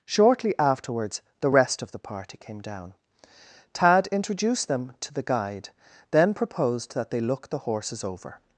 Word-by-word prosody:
Shortly 220 -1 +4
afterwards 125 -7 -1 0.2
the 140 - +2
rest 135 -2 +4
of - - -10
the - - -12
party 95 -1 -12
came 105 -2 -15
down. 95 -3 -13 0.8
Tad 180 +2 +6
introduced 205 +1 -1
them 130 -3 -3
to - - -7
the 140 - -5
guide, 100 -7 -4 0.4
then 170 +7 +5
proposed 120 - -3
that 115 - -4
they 120 -2 -3
look 130 +3 -4
the 150 -3 -7
horses 110 0 -5
over. 95 -3 -10
130 Hz, 160 wpm, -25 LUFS, 110-180 Hz, 0.8 s, Tad